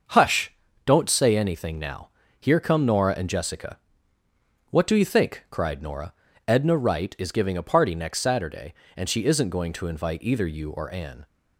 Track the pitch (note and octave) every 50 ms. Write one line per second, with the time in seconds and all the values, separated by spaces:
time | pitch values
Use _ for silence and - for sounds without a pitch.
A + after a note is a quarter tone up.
0 | _ - - A#3 D#3+ - - - - - _ _ _ _ _ _ _ - C3+ D#3+
1 | B2+ - - - C#3+ A#2+ G#2+ G#2+ G#2 G2 E2+ - - E2 D#2+ D#2 D2+ C#2+ C2+ -
2 | - _ _ _ _ _ _ _ - C3 D3 E3 - - D#3+ D#3 C#3+ A#2+ G#2+ G2+
3 | G2 F#2+ G2 - F#2 F2 G2 F2+ E2 - D#2+ - - - - _ _ _ _ _
4 | _ _ _ _ _ _ _ _ _ _ _ _ _ _ - E3 F3+ - G#3+ G#3+
5 | F#3+ - - A3+ C3+ - - - _ _ - - E2+ D#2+ D2 C#2+ D2+ D2+ C#2+ C#2+
6 | D2+ F#2 _ _ _ _ _ _ _ - A2+ C3 C#3+ E3 E3+ D3+ B2 A2 F2 D#2
7 | F2+ G#2 - - F#2 E2+ - A2+ G2 F#2+ F#2 F2 E2 - - E3 E3 G2+ E2 E2
8 | E2 D#2+ - - - C3 B2+ A#2+ E2+ D2+ - - - F2 - _ _ _ _ -
9 | F#2 - - A#2 G#2 C3+ D#3+ C#3+ C3 F#2 F2+ F2+ E2+ E2+ D#2+ - F#2 E2+ D#2+ D2+
10 | F2 E2 E2 E2 - A2+ C3+ A2+ F#2 E2 D2+ D#2 D#2 D2+ - - D#2 - F#2 F#2
11 | E2 C#2 B1+ B1 - _ _ _ _ _ _